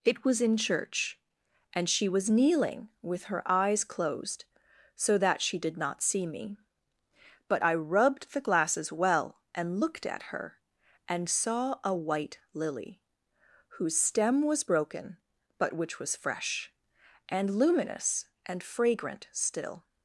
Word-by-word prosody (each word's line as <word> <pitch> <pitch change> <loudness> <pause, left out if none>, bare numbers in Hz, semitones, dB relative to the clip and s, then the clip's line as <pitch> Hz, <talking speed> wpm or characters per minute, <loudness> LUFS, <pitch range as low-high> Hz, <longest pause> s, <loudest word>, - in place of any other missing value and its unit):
It 235 0 +2
was 255 -3 +3
in 225 -2 +4
church, 220 0 -1 0.5
and 175 -1 -1
she 195 +4 +3
was 195 +3 +1
kneeling 255 -1 +3
with 180 +1 -5
her 180 -4 -4
eyes 195 +2 +4
closed, - - -4 0.5
so 210 -2 +4
that 190 -2 +3
she 185 - 0
did 160 0 -4
not 155 - -4
see 195 -3 +2
me. 205 +6 -9 0.9
But - - +1
I 165 -1 +5
rubbed 205 - +2
the 285 - -2
glasses 170 - +2
well, 170 -3 +1
and 175 +2 -3
looked 330 +1 -2
at - - -5
her, - - -9 0.5
and 175 -1 -3
saw 235 +8 +1
a 195 -1 0
white 155 -3 -4
lily, 155 -3 -6 0.8
whose 160 -1 0
stem 240 +6 +4
was 300 -1 +2
broken, 170 - -2 0.4
but - - 0
which - - -5
was - - -2
fresh; - - -3 0.6
and 195 +1 0
luminous, 275 - +2 0.2
and 180 -1 -7
fragrant, 235 +3 -1
still." - - -3
195 Hz, 140 wpm, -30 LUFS, 175-235 Hz, 0.9 s, I